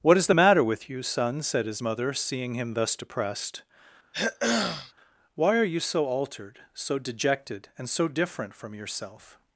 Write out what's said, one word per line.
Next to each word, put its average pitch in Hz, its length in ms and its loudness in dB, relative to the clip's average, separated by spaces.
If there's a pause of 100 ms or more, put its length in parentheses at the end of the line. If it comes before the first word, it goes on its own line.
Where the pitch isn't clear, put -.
"What 165 160 10
is 185 120 2
the 196 60 6
matter 175 320 8
with 110 280 -2
you, 127 100 -8
son?" 127 400 -2
said 120 240 -2
his 107 160 -6
mother, 120 320 -2
seeing 127 440 -6
him 117 180 -6
thus 113 240 0
depressed. - 640 -6 (1700)
"Why 180 200 2
are 233 80 2
you 165 160 -2
so 160 260 0
altered, 127 540 -4 (140)
so - 260 -4
dejected, 123 800 -2
and 123 120 -10
so 165 200 0
different 135 440 -4
from 107 200 -14
yourself? 104 680 -12 (160)